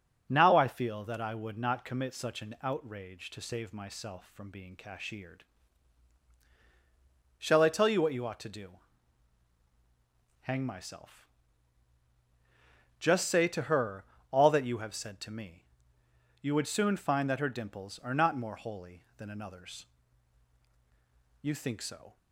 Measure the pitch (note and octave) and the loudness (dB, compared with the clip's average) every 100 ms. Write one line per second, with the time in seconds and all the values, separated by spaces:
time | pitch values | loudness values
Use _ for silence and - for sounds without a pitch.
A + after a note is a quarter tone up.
0 | _ _ _ C3+ F3 F3 C3 - A#2+ G#2+ | _ _ _ 8 10 10 6 0 -4 -4
1 | G#2+ A2+ A2+ A2+ A2 G#2 A#2+ B2+ - B2+ | -6 -4 -4 -4 -6 -4 -2 -2 -2 -4
2 | C3 - A#2+ - G#2+ A#2 C3 C3+ B2 G#2 | -4 -6 -8 -8 -12 -8 -6 -6 -8 -12
3 | F#2 F#2 - - - A#2 A2 G#2 G2 - | -12 -14 -14 -12 -8 -8 -8 -10 -10 -10
4 | A2+ F2+ - - G2+ G2 F#2 F#2 G#2 F#2 | -12 -14 -18 -18 -16 -14 -16 -18 -16 -12
5 | - G#2+ F2 F2 _ _ _ _ _ _ | -10 -12 -14 -20 _ _ _ _ _ _
6 | _ _ _ _ _ _ _ _ _ _ | _ _ _ _ _ _ _ _ _ _
7 | _ _ _ _ - D#3 D#3+ D#3+ G#3+ G#3 | _ _ _ _ 4 6 6 4 2 4
8 | D#3 B2+ A#2+ G#2 A2+ G2+ F#2 F2+ _ _ | 0 0 -6 -8 -12 -12 -16 -20 _ _
9 | _ _ _ _ _ _ _ _ _ _ | _ _ _ _ _ _ _ _ _ _
10 | _ _ _ _ - C3 C3 F#2+ - F#2 | _ _ _ _ -6 -4 -4 -8 -14 -16
11 | - - _ _ _ _ _ _ _ _ | -20 -20 _ _ _ _ _ _ _ _
12 | _ _ _ _ _ _ _ _ _ _ | _ _ _ _ _ _ _ _ _ _
13 | D#3 F3 - F3 E3+ E3+ C3+ D3+ A2+ G2 | 4 4 4 4 4 0 2 2 2 -6
14 | - - _ C3+ D3 D3 B2+ A2+ G#2+ - | -16 -20 _ 8 8 8 0 -4 -6 -8
15 | A2 G2 - A2 G2 E2+ _ _ _ _ | -12 -12 -12 -10 -12 -16 _ _ _ _
16 | _ _ _ _ C#3+ D3+ C#3+ - G#3 G3 | _ _ _ _ 0 0 2 2 2 2
17 | - C#3 C#3 C3 C#3+ A#2+ G#2 G#2 G2 - | 2 2 2 0 -2 -4 -8 -10 -12 -10
18 | A#2+ C3+ E3 C#3+ A2+ G2 A#2 G#2 F2+ F2+ | -4 2 2 2 -8 -8 -10 -10 -14 -20
19 | _ _ G#2 G#2 G#2 F2+ F2+ - - _ | _ _ -10 -10 -10 -14 -16 -18 -18 _
20 | _ _ _ _ _ _ _ _ _ _ | _ _ _ _ _ _ _ _ _ _
21 | _ _ _ _ C#3+ D3 C3+ G#2+ - - | _ _ _ _ -6 -4 -4 -6 -8 -12
22 | - _ _ | -18 _ _